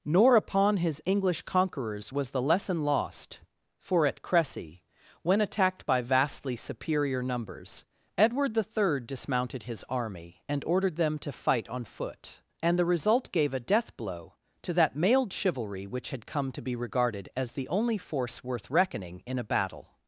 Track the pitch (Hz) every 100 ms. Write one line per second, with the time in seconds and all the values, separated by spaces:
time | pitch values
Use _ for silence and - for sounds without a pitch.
0 | 147 170 247 240 - 196 202 208 170 143
1 | - 202 190 165 - 185 190 - 113 104
2 | - 135 131 131 135 185 - 170 147 135
3 | 90 - - - - _ _ _ - 180
4 | 147 - - 180 156 113 80 85 _ _
5 | _ _ 165 202 208 - 185 - - 127
6 | 123 131 147 - 139 123 - 127 - 151
7 | 143 131 127 123 104 73 95 - _ _
8 | _ - 226 247 277 220 208 - 196 143
9 | 117 135 - 127 127 123 - 113 - 127
10 | 113 90 85 - - 143 143 180 185 156
11 | 156 151 151 - - 127 107 123 117 -
12 | 113 - - - _ _ 165 175 175 175
13 | 208 247 - 165 147 131 117 208 - -
14 | 107 87 85 _ _ _ - 170 160 143
15 | 185 262 226 - 190 131 107 98 98 123
16 | - 127 - 151 135 127 123 120 120 127
17 | 123 101 92 - 127 - 123 185 240 220
18 | - 143 123 - 127 123 - 156 185 117
19 | 90 90 - 131 110 117 95 76 - _